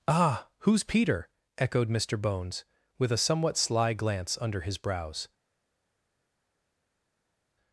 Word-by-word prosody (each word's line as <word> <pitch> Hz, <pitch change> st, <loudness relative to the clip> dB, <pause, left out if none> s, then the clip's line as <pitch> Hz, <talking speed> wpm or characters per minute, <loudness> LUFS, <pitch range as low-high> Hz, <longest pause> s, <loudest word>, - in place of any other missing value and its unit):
"Ah, -, -, +3 dB
who's 205 Hz, 0 st, +4 dB
Peter?" 225 Hz, +2 st, +1 dB, 0.3 s
echoed 125 Hz, -2 st, +2 dB
Mister 115 Hz, +1 st, 0 dB
Bones, 95 Hz, -4 st, -4 dB, 0.3 s
with 130 Hz, -1 st, 0 dB
a 115 Hz, -, +3 dB
somewhat 160 Hz, -1 st, +2 dB
sly 115 Hz, -1 st, +3 dB
glance 105 Hz, -4 st, -2 dB
under 110 Hz, -5 st, -3 dB
his 100 Hz, -2 st, -5 dB
brows. 85 Hz, -6 st, -5 dB
110 Hz, 110 wpm, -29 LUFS, 100-130 Hz, 0.3 s, who's